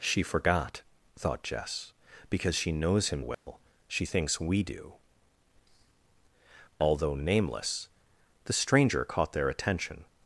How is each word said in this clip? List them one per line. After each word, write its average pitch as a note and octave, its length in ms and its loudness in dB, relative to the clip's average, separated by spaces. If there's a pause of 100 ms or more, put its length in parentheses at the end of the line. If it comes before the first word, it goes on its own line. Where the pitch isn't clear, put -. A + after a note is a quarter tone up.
"She - 200 0
forgot," E2+ 580 0 (360)
thought - 260 -4
Jess. - 480 -10 (380)
"Because F2+ 260 0
she - 160 -2
knows E2+ 380 2
him C#2 160 -4
well, B1 400 -10 (280)
she - 180 -4
thinks E2 340 -2
we F#2+ 240 0
do." - 340 -10 (1800)
Although D2+ 340 2
nameless, D2+ 720 0 (600)
the - 60 -2
stranger C3+ 520 4
caught - 280 0
their C#2 160 2
attention. - 580 -2 (180)